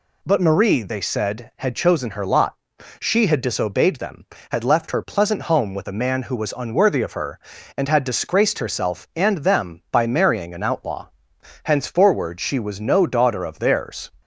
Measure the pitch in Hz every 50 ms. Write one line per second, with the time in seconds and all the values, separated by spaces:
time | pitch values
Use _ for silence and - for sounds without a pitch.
0 | _ _ _ _ _ 147 196 196 180 160 156 170 226 226 160 123 107 90 110 104
1 | - - - 123 107 101 107 110 117 - _ _ - 131 113 - - 175 180 143
2 | 127 110 101 104 98 92 117 151 113 67 _ _ _ _ _ _ - - - -
3 | - - - 226 226 160 160 131 117 127 107 - 117 104 101 127 147 185 165 -
4 | - 73 - - - _ - - - _ - 117 113 123 147 170 - - - 117
5 | 95 - - 196 208 185 214 - 123 - 165 147 113 98 95 95 92 98 98 107
6 | 123 127 131 131 120 - 131 110 110 - - 123 123 113 110 143 202 214 156 131
7 | 107 87 - 92 76 71 73 _ _ - - - - - - - 139 139 156 151
8 | 131 127 120 - - - - 196 214 208 - - 127 104 - - 95 90 87 -
9 | - _ _ 160 180 214 202 160 139 180 196 139 98 87 82 - _ _ - 123
10 | 117 117 123 156 190 175 123 101 85 87 87 85 101 113 127 - - 87 76 -
11 | - _ _ _ _ _ _ _ _ - - - _ - 151 143 - - _ 170
12 | 196 202 139 101 87 82 90 92 - - 143 127 104 104 101 98 104 117 151 196
13 | 185 127 127 117 123 123 104 95 90 80 78 - 117 131 127 82 60 50 - -
14 | - - _ _ _